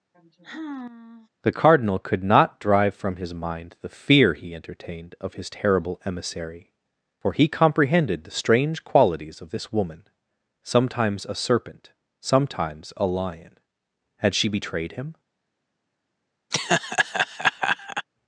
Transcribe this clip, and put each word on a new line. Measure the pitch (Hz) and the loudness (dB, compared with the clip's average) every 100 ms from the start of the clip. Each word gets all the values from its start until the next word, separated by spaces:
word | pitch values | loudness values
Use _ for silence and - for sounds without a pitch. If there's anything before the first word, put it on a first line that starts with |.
| _ 180 165 _ 175 311 311 269 247 233 226 233 _ _ | _ _ _ _ -18 -14 -12 -12 -14 -18 -20 -20 _ _
The | 113 | -4
cardinal | - 151 160 110 92 | 4 6 6 2 -4
could | - 95 | -2 -4
not | 95 117 160 _ | 4 6 4 _
drive | 107 101 101 | 2 4 2
from | - 101 90 | -2 -8 -6
his | 90 | -8
mind | 85 85 82 85 - | -6 -6 -8 -12 -14
the | - | -16
fear | - - 143 110 | -14 4 6 6
he | - 92 | 2 -8
entertained | 82 - - - 85 85 - | -12 -14 -14 -12 -12 -14 -12
of | 95 | -12
his | - 95 | -10 -14
terrible | - 104 95 85 90 | -4 2 2 0 -6
emissary, | 98 87 - 92 82 85 _ _ _ _ _ _ | -8 -8 -8 -10 -10 -12 _ _ _ _ _ _
for | 101 | -4
he | 90 151 | 2 2
comprehended | - 160 151 131 175 135 82 | 6 4 4 2 2 0 -4
the | - | -6
strange | - - 117 147 160 | -6 2 4 2 -6
qualities | - 143 110 78 76 - | 0 4 4 2 -10 -16
of | 82 | -12
this | - - | -10 -4
woman, | 110 90 80 _ _ _ _ _ _ | -2 -2 -8 _ _ _ _ _ _
sometimes | - 123 123 - 110 101 | 0 2 2 -2 -2 -2
a | - | -8
serpent, | 101 - 120 - - _ _ _ _ | -8 0 0 0 -20 _ _ _ _
sometimes | - 135 139 - 82 78 - - | 0 2 2 -4 -6 -6 -18 -4
a | 98 | -2
lion. | 92 92 82 82 _ _ _ _ _ _ _ | 0 -4 -8 -20 _ _ _ _ _ _ _
Had | 104 | -2
she | - 107 | 0 -2
betrayed | 101 - 87 82 | -4 -6 -6 -6
him? | - 147 160 _ _ _ _ _ _ _ _ _ _ _ _ _ - - 170 - - - - - - - - - - - - - _ | -8 -12 -14 _ _ _ _ _ _ _ _ _ _ _ _ _ -8 0 -2 0 -4 -2 -2 -4 -2 -4 -2 -4 -4 -8 -12 -12 _